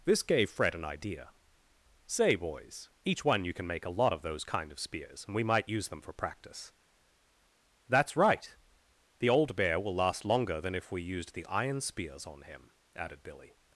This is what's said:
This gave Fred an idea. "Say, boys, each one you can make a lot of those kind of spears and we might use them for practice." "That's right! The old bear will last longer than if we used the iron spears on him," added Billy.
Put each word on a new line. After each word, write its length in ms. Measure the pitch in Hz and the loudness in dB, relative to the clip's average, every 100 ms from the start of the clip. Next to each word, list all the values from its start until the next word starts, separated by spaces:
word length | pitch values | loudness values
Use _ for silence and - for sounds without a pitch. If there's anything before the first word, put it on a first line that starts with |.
This 200 | - 214 | 4 2
gave 260 | - 156 101 | 4 4 4
Fred 240 | - 95 | 2 0
an 80 | 82 | 0
idea. 460 | 78 73 104 78 - _ _ _ _ _ _ _ - | -8 -8 -8 -8 -12 _ _ _ _ _ _ _ -8
"Say, 280 | - 214 | 2 4
boys, 540 | 98 85 76 101 - - _ | 4 0 -8 -12 -18 -18 _
each 180 | 190 180 | -2 2
one 220 | 147 107 | 4 4
you 80 | 90 | 2
can 140 | - 87 | -4 -4
make 180 | 85 | -4
a 40 | 90 | -4
lot 240 | 90 123 | 2 2
of 80 | 80 | 2
those 220 | 80 76 | -4 -6
kind 280 | - 95 78 | -4 -4 -4
of 80 | 73 | -10
spears 460 | - 82 - - | -10 -8 -10 -14
and 100 | - | -4
we 80 | 104 | -2
might 260 | 113 113 - | 2 2 2
use 200 | 110 95 | -4 -4
them 120 | 76 | -10
for 120 | - | -12
practice." 600 | - 85 - - - - _ _ _ _ _ _ _ _ _ _ _ _ | -6 -6 -6 -18 -16 -18 _ _ _ _ _ _ _ _ _ _ _ _
"That's 300 | 127 147 151 | 2 4 4
right! 400 | 208 - - - _ _ _ _ _ _ | 4 4 -2 -20 _ _ _ _ _ _
The 100 | 120 | 4
old 260 | 131 151 | 4 4
bear 240 | 104 92 82 | 2 2 2
will 160 | 101 | 0
last 300 | 90 92 87 | 2 2 2
longer 340 | 101 120 110 78 | 2 2 2 -2
than 140 | 92 | -2
if 180 | 92 - | -4 -4
we 100 | 92 | -6
used 320 | 87 90 82 | -4 -6 -6
the 120 | - | -10
iron 360 | - 98 131 139 | -2 -2 0 -2
spears 440 | 135 - 80 69 | -4 -6 -8 -8
on 160 | - 71 | -14 -14
him," 300 | 71 69 62 _ _ | -18 -18 -20 _ _
added 260 | - 85 73 | -10 -10 -10
Billy. 320 | - 69 67 _ _ | -16 -16 -20 _ _